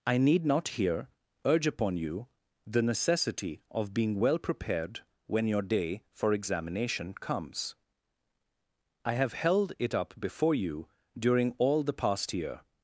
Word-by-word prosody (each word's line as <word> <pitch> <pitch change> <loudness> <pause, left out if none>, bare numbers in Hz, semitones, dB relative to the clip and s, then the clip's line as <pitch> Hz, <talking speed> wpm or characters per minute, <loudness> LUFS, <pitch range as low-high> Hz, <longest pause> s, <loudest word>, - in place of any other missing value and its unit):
I 125 - +3
need 150 +6 +5
not 150 +3 +3
here 90 -7 -1 0.4
urge 155 -1 +5
upon 105 -11 0
you 85 +8 -5 0.4
the 120 +3 +2
necessity 120 +9 +1
of 105 -3 -3
being 110 -3 +1
well - - +4
prepared - - -4 0.3
when 110 +1 +1
your 105 -1 +2
day 95 -1 -1
for 105 - +1
examination 95 0 -2
comes. - - -4 1.3
I 115 - +1
have 130 -1 +1
held 190 +4 +2
it 120 - -1
up - - -2
before 155 0 +1
you 80 - -3 0.3
during 125 +1 +3
all 145 +5 +4
the 145 0 -1
past 100 -7 0
year. - - -4
115 Hz, 145 wpm, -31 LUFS, 100-140 Hz, 1.3 s, need